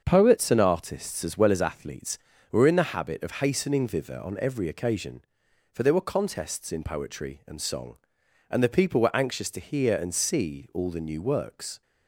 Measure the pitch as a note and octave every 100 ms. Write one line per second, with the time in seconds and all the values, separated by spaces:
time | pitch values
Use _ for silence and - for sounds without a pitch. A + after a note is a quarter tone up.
0 | - F#3 A3 A#3 - A2+ F#2+ E2 - D2
1 | - - E2+ - G#2+ F#2+ E2 - D#2 C2
2 | - - _ _ _ G#2 C#3 F3 D#3 F#2
3 | D#2+ D#2 - - C#3 C3 C#3 C#3+ B2 D#2+
4 | - B1+ F2 G2+ C3 B2+ E2 - A#2+ G#2
5 | C2 B1 _ _ _ _ _ - C3 E3+
6 | - F#3+ G3+ - D2+ - - E2 D2+ D#2
7 | C#2+ - C#2 C#2 - D2+ - C2+ B1 A1+
8 | _ _ _ _ _ B2 A#2+ - F#3 C3+
9 | A2+ B2 C3+ - G2+ F#2 - D3 B2+ F#2
10 | F2 F2 - D#3+ E2+ C#2 C2+ - F2+ E2+
11 | D#2 D#2 G#2+ C#3 A#1+ - - - _ _